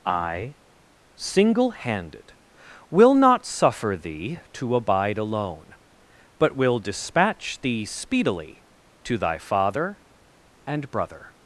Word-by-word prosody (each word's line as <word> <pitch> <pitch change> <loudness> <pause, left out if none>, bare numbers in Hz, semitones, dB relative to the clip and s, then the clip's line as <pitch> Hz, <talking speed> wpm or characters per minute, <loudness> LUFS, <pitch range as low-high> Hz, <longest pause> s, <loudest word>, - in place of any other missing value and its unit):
I, 90 +10 -3 0.6
single 230 +6 +3
handed, 105 - -8 0.6
will 230 - +8
not 255 -3 +6
suffer 100 -4 +1
thee 85 - -9
to 125 -3 -3
abide 105 -3 +1
alone, 105 -7 -6 0.6
but 155 0 +3
will 125 -2 +2
dispatch 100 +3 -1
thee 120 -6 -2
speedily 250 - -3 0.4
to - - -2
thy - - -2
father 140 - -1 0.7
and 145 -1 -6
brother. - - -7
120 Hz, 105 wpm, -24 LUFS, -, 0.7 s, will